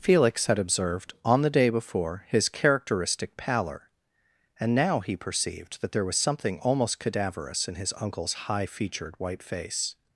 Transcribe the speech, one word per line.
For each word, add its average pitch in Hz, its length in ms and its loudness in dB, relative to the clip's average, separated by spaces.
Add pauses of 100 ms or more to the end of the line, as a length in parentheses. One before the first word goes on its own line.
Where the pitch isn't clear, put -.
Felix 156 460 6
had 107 100 4
observed 90 560 -2 (100)
on 127 200 6
the 151 80 2
day 135 180 6
before 95 580 -2
his 110 220 2
characteristic - 880 0
pallor; 101 540 -4 (680)
and 113 140 2
now 151 260 2
he 92 160 -4
perceived 87 640 -6
that - 100 -4
there 104 140 0
was 90 120 -2
something 113 440 0
almost 127 360 0
cadaverous 95 720 -4
in 92 80 -8
his 95 220 -6
uncle's - 520 -6
high 101 160 0
featured 85 540 -8
white 92 240 -6
face. - 520 -6 (200)